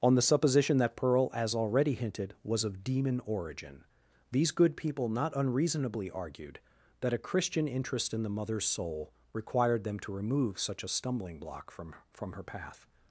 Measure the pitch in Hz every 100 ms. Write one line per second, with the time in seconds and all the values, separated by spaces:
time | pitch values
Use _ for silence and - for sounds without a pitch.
0 | 123 127 - 147 147 135 135 135 117 -
1 | 127 127 131 120 113 113 110 120 156 113
2 | 113 - 98 - - 110 107 98 98 131
3 | 135 123 - 104 82 73 73 69 - _
4 | _ _ _ 127 160 - 170 143 156 139
5 | 120 110 156 139 135 123 165 156 131 110
6 | 95 92 85 - 73 67 _ _ _ _
7 | 123 117 - 185 - 165 151 127 131 123
8 | - 113 110 104 104 110 - - 85 78
9 | 76 _ _ 110 - 127 120 117 104 104
10 | - 98 107 143 120 95 - 98 95 -
11 | 127 123 92 80 78 71 - - 82 -
12 | _ - 95 98 92 98 82 - - _
13 | _